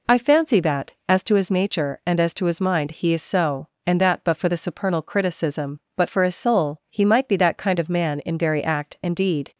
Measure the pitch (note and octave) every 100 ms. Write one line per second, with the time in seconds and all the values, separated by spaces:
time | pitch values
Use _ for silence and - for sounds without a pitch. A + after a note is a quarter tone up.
0 | - B3 - D4+ D#4+ G3+ D#3 C#3 - _
1 | - F#3 - G3+ F#3+ F#3 G3 - C#3+ -
2 | - E3+ E3+ - F3 E3+ F#3 F3 D3 -
3 | E3+ E3 - F#3+ D#3+ C#3 D3+ _ - F3
4 | F#3 F3 - D#3+ F3 E3+ - - G3 E3+
5 | - G3+ F#3+ - D3+ - C#3+ D3 _ -
6 | F3 G3 F3+ F3+ A#3+ A3+ D3 D3 _ -
7 | G3+ A#3 C4+ F#3 F3 - G3+ F#3 D#3+ F3
8 | E3 D3 - E3 E3 D3+ D#3+ D3+ D3 -
9 | F3 F3 F#3+ D3+ C#3